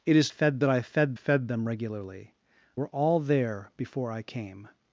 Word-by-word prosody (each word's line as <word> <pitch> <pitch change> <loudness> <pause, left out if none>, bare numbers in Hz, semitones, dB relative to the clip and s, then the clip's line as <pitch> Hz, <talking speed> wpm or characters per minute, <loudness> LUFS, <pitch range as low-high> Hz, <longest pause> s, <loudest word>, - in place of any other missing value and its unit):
It 160 - +5
is 155 -3 +6
fed 150 -2 +1
that 140 0 +4
I 125 -1 +3
fed 145 0 +1
fed 130 +1 +1
them 115 -1 -2
regularly, 105 -3 -7 0.4
were 140 +4 -4
all 155 +4 +2
there 120 -9 0
before 125 -1 -5
I 110 0 -7
came. 105 -4 -11
125 Hz, 185 wpm, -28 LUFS, 110-145 Hz, 0.4 s, is